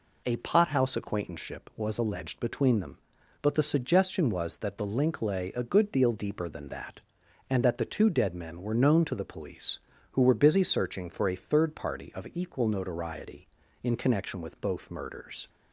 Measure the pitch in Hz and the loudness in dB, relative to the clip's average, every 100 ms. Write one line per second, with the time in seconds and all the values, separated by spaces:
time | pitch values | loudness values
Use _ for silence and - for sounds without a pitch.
0 | _ _ 127 117 - 170 170 143 131 - | _ _ -4 -4 2 4 4 2 2 0
1 | - 107 104 85 - 78 - - 107 107 | -2 -4 -4 -8 -8 -10 -12 -6 -2 0
2 | 110 92 82 - 117 - 135 113 76 - | 0 -2 -8 -6 -6 2 2 2 -2 -12
3 | _ _ _ _ 147 147 - 143 123 180 | _ _ _ _ 0 2 2 2 4 2
4 | 190 - 139 90 85 - 104 - 104 113 | 4 2 2 2 -2 -4 -6 -4 -2 0
5 | 156 - 107 95 92 120 120 202 208 135 | 0 0 -2 -2 -2 -4 2 2 2 2
6 | 123 110 101 - 85 76 71 69 60 - | 2 2 -6 -4 -6 -6 -8 -10 -10 -16
7 | _ _ _ _ _ 131 123 - 110 - | _ _ _ _ _ 2 2 0 -4 2
8 | 214 135 101 87 82 85 98 113 139 160 | 2 4 0 -2 -8 -8 -2 2 6 4
9 | 160 104 95 85 73 67 - - _ _ | 2 -2 -6 -8 -12 -8 -8 -8 _ _
10 | _ - 127 113 147 175 185 - 92 - | _ 2 4 6 6 6 2 2 0 -4
11 | 87 - 101 92 - 151 160 - 82 69 | -8 -2 -2 -2 0 2 2 -2 -6 -6
12 | - - - 170 180 - 113 101 92 85 | -8 -10 -8 -8 -6 -2 0 0 -2 -4
13 | 82 78 71 69 _ _ _ _ 127 117 | -6 -8 -10 -14 _ _ _ _ -4 0
14 | 135 107 - 95 82 - 104 90 - 82 | 0 0 -2 -8 -8 -6 -4 -4 -6 -10
15 | 67 - - - - _ _ | -8 -10 -12 -12 -14 _ _